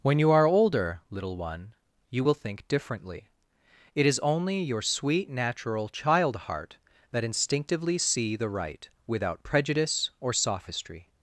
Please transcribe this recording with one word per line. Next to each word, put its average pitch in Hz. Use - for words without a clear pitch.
"When 139
you 156
are 156
older, 151
little 95
one, 87
you 123
will 147
think 101
differently. 107
It 143
is 131
only 180
your 120
sweet 160
natural 117
child 151
heart 80
that 117
instinctively 160
see 110
the 110
right 87
without 101
prejudice 151
or 123
sophistry." 92